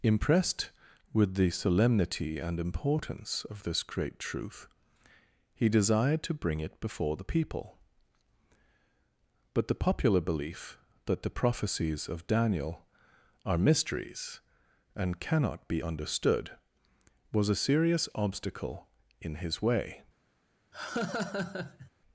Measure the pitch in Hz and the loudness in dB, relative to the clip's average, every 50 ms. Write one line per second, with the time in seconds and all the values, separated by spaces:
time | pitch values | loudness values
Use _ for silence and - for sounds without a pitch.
0 | - 110 107 107 - - 151 185 180 - - - - - _ _ - - - _ | 6 6 4 4 4 4 4 4 4 2 -2 -4 -6 -8 _ _ -20 -20 -20 _
1 | _ _ - 110 107 95 92 98 95 87 - - - 101 87 92 113 123 120 104 | _ _ 4 4 4 4 4 4 4 4 2 0 2 4 4 6 6 6 6 4
2 | 87 - - - 76 78 78 73 71 85 85 82 85 87 - - - 139 147 156 | 2 2 -2 -6 -4 -4 -4 -4 -4 -4 -4 -2 -4 -2 -4 -2 0 0 0 0
3 | - - - - 107 - - - - - 104 101 - 87 82 - - - - 95 | -2 -6 -10 -10 -8 -8 -8 -8 -8 -10 -14 -8 -6 -4 -4 -4 -6 -4 -4 -4
4 | 78 69 - _ - - - 64 58 101 - - - - _ _ _ _ _ _ | -4 -4 -6 _ -10 -6 -6 -6 -6 -8 -12 -14 -20 -20 _ _ _ _ _ _
5 | _ - - - _ _ _ _ _ _ _ - 120 110 107 110 101 104 110 107 | _ -20 -20 -20 _ _ _ _ _ _ _ 2 2 4 6 4 6 6 4 4
6 | 120 139 156 160 - - 160 147 - 85 78 78 78 - - _ - 110 - - | 4 2 0 -2 -2 -6 -6 -2 0 -2 0 0 -4 -6 -8 _ -8 -8 -4 -2
7 | 85 76 78 - - - - 160 156 - - - - - - _ _ _ _ _ | -2 -2 -2 -2 -4 -2 0 0 0 -2 -6 -8 -8 -10 -18 _ _ _ _ _
8 | _ _ _ _ _ _ _ _ _ _ _ _ _ _ _ _ _ _ _ _ | _ _ _ _ _ _ _ _ _ _ _ _ _ _ _ _ _ _ _ _
9 | _ _ _ _ _ _ _ _ _ _ _ 113 113 - - - - 180 190 - | _ _ _ _ _ _ _ _ _ _ _ -2 0 0 0 2 2 0 2 4
10 | - 120 98 92 82 87 82 76 71 80 90 - - - - _ _ _ _ _ | 4 4 4 4 4 2 -2 -2 -2 -6 -8 -10 -14 -14 -16 _ _ _ _ _
11 | _ - 95 - - 95 - - - 120 117 - - - - - 85 80 78 73 | _ -2 -2 -2 -2 -6 -4 0 0 0 0 0 -2 -4 -2 -2 -2 -2 -2 -4
12 | - - 85 82 - - 107 113 117 113 98 78 69 78 82 - - _ _ _ | -6 -8 -8 -10 -2 0 0 2 2 2 2 0 -2 -4 -6 -8 -14 _ _ _
13 | _ _ _ _ _ _ _ _ _ 107 87 82 90 131 156 - - - - 60 | _ _ _ _ _ _ _ _ _ 0 2 4 6 6 4 4 2 -2 -4 -6
14 | 50 - - - - - - - _ _ _ _ _ _ _ _ _ _ _ - | -6 -8 -12 -12 -12 -12 -12 -16 _ _ _ _ _ _ _ _ _ _ _ -2
15 | 95 92 90 - - - 160 160 139 85 71 - _ _ 87 80 - 85 82 76 | -2 -2 -2 -4 -2 0 0 2 2 0 -2 -6 _ _ -4 -2 -2 -2 -4 -4
16 | 78 - - - - 139 90 60 - - - _ _ _ _ _ _ _ _ _ | -4 -4 -6 0 2 2 2 2 -2 -8 -16 _ _ _ _ _ _ _ _ _
17 | _ _ _ _ _ _ - 107 101 104 101 - - - 139 156 165 165 170 160 | _ _ _ _ _ _ 0 0 2 2 0 0 2 2 4 4 4 2 2 0
18 | - - - - 104 101 92 - - 95 - - - 64 67 - - _ _ _ | -2 -4 -2 -2 -2 -2 -2 -4 -6 -6 -6 -6 -8 -8 -8 -10 -14 _ _ _
19 | _ _ _ _ - 82 76 76 87 82 82 - 104 117 123 101 62 - - - | _ _ _ _ -8 -8 -6 -4 -4 -6 -4 -2 0 0 0 0 -2 -4 -10 -16
20 | - _ _ _ _ _ _ _ _ _ _ _ _ _ - - - - - 254 | -20 _ _ _ _ _ _ _ _ _ _ _ _ _ -16 -14 -12 -8 -6 -6
21 | - - - 233 202 - - 202 180 - - 185 170 - - - - - _ _ | -4 -4 -4 -6 -6 -4 -4 -6 -6 -6 -8 -10 -10 -10 -12 -18 -20 -20 _ _
22 | _ _ | _ _